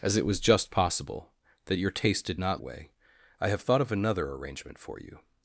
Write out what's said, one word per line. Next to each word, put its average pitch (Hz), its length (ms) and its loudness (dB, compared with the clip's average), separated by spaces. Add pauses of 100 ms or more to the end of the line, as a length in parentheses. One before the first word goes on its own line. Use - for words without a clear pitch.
"As 101 160 2
it 85 80 2
was 95 140 2
just - 320 4
possible - 600 -2 (340)
that 95 120 0
your 92 140 0
taste - 340 0
did 87 160 -4
not 92 240 -2
way, 65 300 -12 (500)
I 98 80 2
have 101 120 0
thought 131 200 2
of 131 100 -2
another 98 400 0
arrangement 67 480 -12
for - 220 -12
you. - 200 -16 (240)